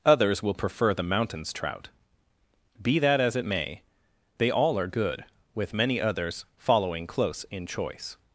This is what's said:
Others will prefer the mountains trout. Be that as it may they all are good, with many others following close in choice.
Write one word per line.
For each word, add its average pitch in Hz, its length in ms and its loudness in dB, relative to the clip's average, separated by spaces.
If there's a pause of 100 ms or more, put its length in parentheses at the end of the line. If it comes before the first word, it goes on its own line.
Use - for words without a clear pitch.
Others 113 360 6
will 101 120 0
prefer 107 400 0
the 90 100 -2
mountains 87 500 -2
trout. - 360 -8 (920)
Be 120 180 2
that 143 220 4
as 120 140 2
it 123 100 -2
may 90 400 -4 (540)
they 117 140 2
all 131 280 2
are 92 80 -2
good, 95 380 -2 (280)
with 107 200 -6
many 117 280 0
others 87 440 -2 (120)
following 90 480 2
close 92 440 -4
in 92 160 -8
choice. - 520 -8 (160)